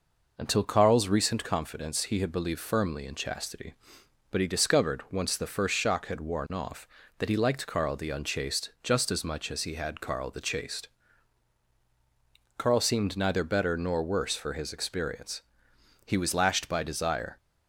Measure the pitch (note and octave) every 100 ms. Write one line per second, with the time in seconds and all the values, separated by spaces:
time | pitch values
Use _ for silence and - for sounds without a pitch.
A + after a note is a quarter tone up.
0 | _ _ _ - - G#2 F#2+ A2 G#2+ A#2
1 | G2 G#2 - A2+ - G2 - - D#2 D#2
2 | - G2+ F#2 F2+ E2+ D#2 - A2 F#2+ C#2+
3 | C#2 C#2+ - - - - - - - -
4 | _ _ _ G2 F#2 F2+ - D3+ F2 C2+
5 | - F#2+ F2+ - E2 - G2 - A2+ F2+
6 | - D#2 D#2 E2 C#2 F#2 - - - -
7 | - _ - A2 A#2+ C#3 - F2 D2+ C#2+
8 | D#2 C#2+ D2 - C#2 - - _ - B2
9 | - F2+ E2+ D2+ - D2+ E2+ D#2 D2+ C#2+
10 | - C2 C2 - - - - - - _
11 | _ _ _ _ _ _ _ _ _ _
12 | _ _ _ _ _ - A#2+ A#2+ - A#2
13 | G2 F#2+ F#2+ F#2 E2 G2+ F#2 E2+ F2 E2+
14 | E2 F#2+ - - D2+ C#2+ D2+ - - F2+
15 | D#2+ - - - _ _ _ _ _ _
16 | - G2 F2 F2 F#2 - - E2+ D#2 D#2
17 | E2 C2+ - - _ _